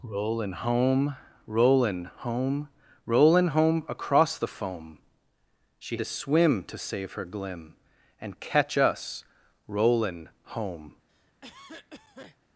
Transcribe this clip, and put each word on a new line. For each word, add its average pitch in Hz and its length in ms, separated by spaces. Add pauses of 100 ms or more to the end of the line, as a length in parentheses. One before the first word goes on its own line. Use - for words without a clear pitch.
Rollin' 107 500
home, 131 600 (300)
rollin' 113 600
home, 131 640 (360)
Rollin' 160 440
home 156 380
across 143 500
the 117 100
foam, 82 520 (800)
She - 200
to 110 60
swim 143 600
to - 140
save 95 340
her 101 120
glim 90 500 (460)
And 104 200
catch - 380
us - 460 (420)
rollin' 104 640 (160)
home.' 87 500 (1600)